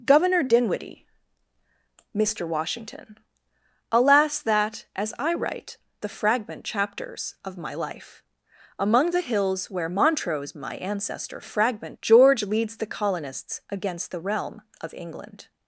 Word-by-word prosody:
Governor 350 +7 +6
Dinwiddie, 240 -4 +1 1.1
Mister 215 -4 0
Washington 210 +6 -5 0.7
(alas 285 +5 +6
that, 215 -4 0
as 215 +3 -3
I 325 +6 +1
write - - -6 0.2
the 210 - -6
fragment 215 +2 -1
chapters 200 -1 -4
of 190 -1 -9
my 160 -5 -7
life, - - -8 0.6
among 240 - +4
the 355 0 +1
hills 195 - -1
where 175 -4 -3
Montrose 180 - +1
my 135 -3 -8
ancestor 200 +2 -5
fragment, 220 +1 -1
George 245 0 +8
leads 220 +2 -2
the 220 - -4
colonists 180 -11 -4
against 190 -4 -5
the 175 - -5
realm 210 +3 -4 0.2
of - - -9
England!) 170 -2 -12
210 Hz, 125 wpm, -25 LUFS, 190-240 Hz, 1.1 s, George